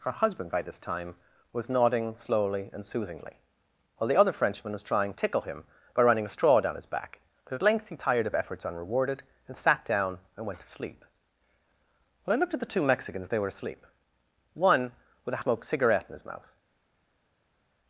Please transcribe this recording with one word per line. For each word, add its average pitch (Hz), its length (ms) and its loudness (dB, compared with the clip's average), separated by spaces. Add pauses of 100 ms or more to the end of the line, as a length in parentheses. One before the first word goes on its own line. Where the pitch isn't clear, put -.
Her 127 100 -2
husband 151 380 -2
by 87 140 0
this 85 160 -10
time 87 340 -6 (400)
was 117 160 -4
nodding 117 460 4
slowly 101 580 0
and 101 100 -10
soothingly, 90 500 -8 (640)
while 113 100 0
the 139 80 2
other 190 180 6
Frenchman 107 400 -2
was 101 80 -8
trying 101 320 -2
tickle 156 300 -2
him 76 220 -10 (320)
by 123 80 6
running 110 220 4
a 101 40 -8
straw 135 300 6
down 87 160 -2
his 78 100 -12
back, - 340 -10 (260)
but 131 100 -6
at 135 80 -4
length 214 260 2
he 156 60 -10
tired 120 320 0
of - 80 -2
efforts 90 300 -4
unrewarded 117 580 -4 (240)
and 131 100 -12
sat 151 260 2
down 95 360 0 (180)
and 113 80 -8
went 92 140 -8
to - 80 -16
sleep. - 360 -10 (1200)
When 214 120 2
I - 20 -2
looked 349 140 0
at 254 60 -4
the - 80 -10
two 175 160 0
Mexicans 95 460 0
they 110 100 2
were 98 80 0
asleep, - 360 -8 (720)
one 147 380 4 (340)
with 127 80 -4
a - 100 -8
smoked 117 260 -2
cigarette 117 440 2
in - 40 -14
his 76 140 -14
mouth. - 260 -14 (1400)